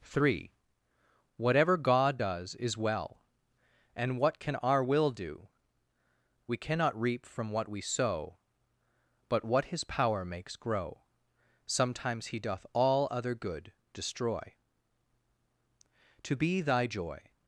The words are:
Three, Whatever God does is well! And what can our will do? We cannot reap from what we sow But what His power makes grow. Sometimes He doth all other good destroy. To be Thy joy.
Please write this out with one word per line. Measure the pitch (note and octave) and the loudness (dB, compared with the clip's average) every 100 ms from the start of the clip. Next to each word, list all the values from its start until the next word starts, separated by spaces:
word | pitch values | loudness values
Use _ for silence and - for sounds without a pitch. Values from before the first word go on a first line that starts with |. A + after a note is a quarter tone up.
Three, | - C3+ C#3+ F#2+ - _ _ _ _ _ _ _ _ - | -2 2 2 2 -6 _ _ _ _ _ _ _ _ -2
Whatever | A#2 C3 E3 F3+ | 4 6 6 4
God | C3 B2+ C3+ C3 | 6 6 4 2
does | G2+ F2 F2+ | -2 -2 -6
is | - A#2+ G#2+ | -6 -4 0
well! | A2 G#2+ D#2+ - _ _ _ _ _ _ _ | 0 0 -4 -12 _ _ _ _ _ _ _
And | - B2+ B2+ | -4 -2 2
what | D3 - | 0 0
can | - C#3 | -6 -2
our | B2 C#3 | 2 2
will | B2+ C#3+ D3+ | 4 4 2
do? | A2 E2+ - - _ _ _ _ _ _ _ _ _ - | 0 -8 -10 -16 _ _ _ _ _ _ _ _ _ -6
We | A#2+ | -6
cannot | - E3 D#3 A2 | -2 0 0 2
reap | A#2+ A#2+ | -2 -2
from | - - A2 | -6 -8 -4
what | G#2+ A2 | -4 -4
we | G#2 | -6
sow | - - A#2+ E2 D#2 - _ _ _ _ _ _ _ _ _ | -4 0 0 0 -6 -14 _ _ _ _ _ _ _ _ _
But | A2+ | 0
what | A2+ B2+ | 2 0
His | - E3+ | 0 -8
power | - - A#2+ G#2 | -6 0 2 2
makes | F2+ F2 - | -4 -10 -12
grow. | - A#2 G#2 D#2+ - _ _ _ _ _ _ - | -8 -2 -2 -4 -12 _ _ _ _ _ _ -6
Sometimes | - B2+ A#2+ B2+ A#2 - | 0 0 0 -4 -6 -6
He | A2+ | -6
doth | G#2+ F#2+ - | -4 -6 -4
all | A#2+ C3 C3+ C#3+ | 2 4 4 2
other | B2 A#2+ | -2 -4
good | A#2+ G#2 D#2 - _ _ | -4 -4 -6 -10 _ _
destroy. | - - - A#2 F#2+ - _ _ _ _ _ _ _ _ _ _ _ _ _ _ _ _ _ | -10 -8 -4 -2 -2 -8 _ _ _ _ _ _ _ _ _ _ _ _ _ _ _ _ _
To | - C3 | -4 0
be | D#3+ F#3 | 2 2
Thy | D3 B2 B2 | 2 2 0
joy. | G#2 E2+ C#2 - _ | -2 -6 -8 -14 _